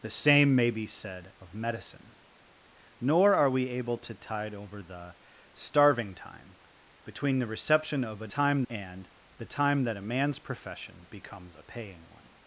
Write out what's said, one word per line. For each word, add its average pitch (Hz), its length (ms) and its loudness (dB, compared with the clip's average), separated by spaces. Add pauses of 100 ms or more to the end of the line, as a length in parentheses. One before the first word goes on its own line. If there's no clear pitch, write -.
The 113 80 -8
same 143 460 6
may 120 160 6
be 107 160 -4
said 92 520 -10
of 90 140 -18
medicine; 113 600 -6 (880)
nor 175 360 4
are 147 140 4
we 127 200 0
able 123 300 -2
to - 140 -12
tide 107 400 -8
over 101 280 -12
the 87 340 -14 (380)
"starving 120 640 4
time," - 420 -18 (460)
between 135 360 0
the 123 80 0
reception 147 560 0
of 107 180 -6
a 110 60 -8
time 143 420 2
and 95 420 -10 (280)
the 113 80 -8
time 143 380 0
that 117 120 -2
a 98 60 -8
man's 131 380 -2
profession - 680 -12
becomes 92 460 -14
a 76 60 -20
paying 92 480 -12
one. - 200 -20 (160)